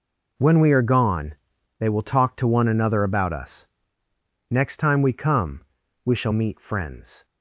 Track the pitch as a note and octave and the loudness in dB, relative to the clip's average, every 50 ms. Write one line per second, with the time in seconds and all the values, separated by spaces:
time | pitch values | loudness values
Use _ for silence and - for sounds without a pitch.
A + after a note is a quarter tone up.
0 | _ _ _ _ _ _ _ _ A#2+ D3+ E3 D#3+ D#3 D3+ C#3+ C3 A#2+ A2+ C3 B2+ | _ _ _ _ _ _ _ _ 2 4 4 6 6 6 4 4 2 2 2 2
1 | B2 G#2 F2+ D#2+ D2 D2+ - _ _ _ _ _ _ _ _ _ A2+ A2 G#2+ G#2+ | 2 2 0 -2 -6 -10 -12 _ _ _ _ _ _ _ _ _ -4 -2 -2 -2
2 | G#2+ - - C3+ B2+ B2 _ - B2+ A#2 A#2 A#2+ A#2 A#2 A2 A2 A2+ A2 A2 G#2 | -4 -2 0 0 0 0 _ -4 -2 0 2 2 2 2 2 2 0 0 0 0
3 | G2+ G2 G2 G2+ F#2+ F2+ D#2+ C#2 B1+ - - - - _ _ _ _ _ _ _ | 0 0 0 -2 -2 -2 -4 -8 -8 -10 -12 -14 -14 _ _ _ _ _ _ _
4 | _ _ _ _ _ _ _ _ _ _ A#2 B2+ C#3 - - - - D3+ C#3+ C#3+ | _ _ _ _ _ _ _ _ _ _ -2 -2 0 -2 -4 -4 -2 0 2 2
5 | C#3 C3+ A#2 - - D3+ D3+ B2 F2+ D2+ C#2 C#2 _ _ _ _ _ _ _ _ | 2 0 -2 -2 -2 0 0 0 -2 -4 -8 -12 _ _ _ _ _ _ _ _
6 | _ B2 B2 - - A2+ G#2 A2 A2+ G#2+ - _ - - A2 G2+ E2+ D2 B1+ A#1 | _ -2 -2 -2 -2 -2 -2 0 -2 -4 -6 _ -10 -6 -6 -6 -6 -6 -10 -14
7 | - - - - _ _ _ _ | -14 -16 -16 -16 _ _ _ _